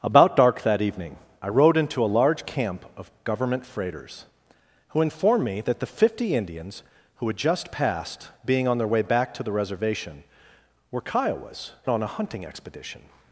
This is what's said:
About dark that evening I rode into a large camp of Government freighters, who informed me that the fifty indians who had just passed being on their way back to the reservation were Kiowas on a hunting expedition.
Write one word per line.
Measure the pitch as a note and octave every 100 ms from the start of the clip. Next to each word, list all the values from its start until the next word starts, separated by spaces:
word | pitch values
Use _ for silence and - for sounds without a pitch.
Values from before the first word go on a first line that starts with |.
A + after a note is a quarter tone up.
About | G#2 B2 F3+
dark | - B2 A#2+
that | A2+ G#2
evening | G#2 F#2+ E2 D2 - _
I | G2+
rode | A2+ D#3 D#3+
into | D3+ -
a | A2
large | G#2+ C#3 D#3+ -
camp | D3 A2 F2+ - -
of | F#2 _
Government | - G#2+ B2 B2+
freighters, | - - F#2 D2+ - - - _ _ _ _ _ _
who | D#3
informed | D#3+ - G3 A#3
me | A#2+ G2
that | A2 A#2+
the |
fifty | - - A3 - A#3
indians | C3 F2+ E2 F2 - - _ _ _
who | A2+
had | G#2+
just | D3 F3+ -
passed | - B2+ F#2 - - - -
being | - C3 B2+
on | A#2+
their | A2
way | A2+
back | G2+ A#2+ B2+
to | -
the | A2
reservation | G#2 G2 F#2 A2 G#2+ F2 D2 - _ - _ _ _ _
were | B2
Kiowas | - A#3 C4 D#2 A1 - - - -
on | A2+
a | G#2+
hunting | - G#3+ G2+ E2
expedition. | - - - - C2 - - _